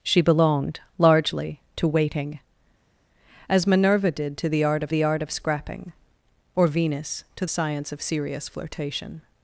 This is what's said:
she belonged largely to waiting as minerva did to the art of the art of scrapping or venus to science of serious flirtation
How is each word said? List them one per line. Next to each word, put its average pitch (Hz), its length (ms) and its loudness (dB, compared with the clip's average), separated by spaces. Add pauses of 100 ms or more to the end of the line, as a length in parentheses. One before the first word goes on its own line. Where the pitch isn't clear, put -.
she - 180 4
belonged 156 580 4 (180)
largely 156 640 4 (160)
to - 120 0
waiting 151 520 -2 (1080)
as 180 180 2
minerva 196 440 4
did 143 280 -6
to 170 100 -2
the 151 160 0
art 147 180 0
of 147 120 -4
the 156 160 0
art 156 180 0
of 151 120 -8
scrapping 160 600 -6 (640)
or 180 140 4
venus 151 560 -4 (120)
to 185 100 -6
science 151 460 -4
of 147 100 -10
serious 143 460 -6
flirtation - 760 -8 (220)